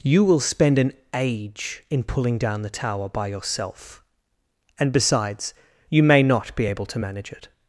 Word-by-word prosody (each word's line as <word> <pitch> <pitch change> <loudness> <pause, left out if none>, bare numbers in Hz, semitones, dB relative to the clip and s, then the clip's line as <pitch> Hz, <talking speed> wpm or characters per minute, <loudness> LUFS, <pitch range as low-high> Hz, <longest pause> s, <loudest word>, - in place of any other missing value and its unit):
You 160 +9 +5
will 180 -6 +5
spend 140 +1 +3
an 130 0 +1 0.2
age 110 -5 -5
in 140 -5 -1
pulling 120 -1 -2
down 105 -2 -3
the 105 - -7
tower 100 -3 -5
by 105 +1 -5
yourself, 100 -1 -7 0.8
and 140 -1 +1
besides, 105 -5 +1 0.4
you 155 0 +5
may 145 -2 +8
not 130 -6 +1
be 120 - 0
able 100 -1 -3
to 115 - -7
manage 100 -2 -7
it." - - -18
120 Hz, 170 wpm, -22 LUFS, 105-135 Hz, 0.8 s, may